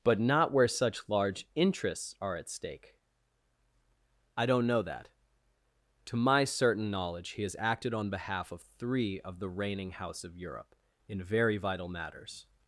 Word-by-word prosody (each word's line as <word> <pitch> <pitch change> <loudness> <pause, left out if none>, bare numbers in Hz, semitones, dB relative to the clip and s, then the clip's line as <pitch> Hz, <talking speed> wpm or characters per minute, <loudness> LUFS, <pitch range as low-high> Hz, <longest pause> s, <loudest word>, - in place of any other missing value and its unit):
"But 115 -3 +5
not 145 +8 +5
where 130 -3 +7
such - - 0
large 100 -2 0
interests 180 +4 +1
are - - -2
at - - -9
stake?" - - -10 1.4
"I 115 - +2
don't 125 -1 +4
know 120 -2 +4
that. - - -9 1.0
To - - -5
my 135 +3 +6
certain 110 -6 +2
knowledge 90 -3 -4
he 105 - -6
has 100 - -3
acted 115 +3 0
on 105 -2 -2
behalf 95 -2 -4
of 85 0 -11
three 120 -6 -3
of 90 -1 -12
the 95 - -5
reigning 100 0 -4
house 85 -2 -8
of 90 0 -14
Europe 90 -2 -12 0.3
in 100 -3 -7
very 110 +2 +3
vital 95 -3 -3
matters." 85 -2 -10
105 Hz, 160 wpm, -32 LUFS, 95-120 Hz, 1.4 s, where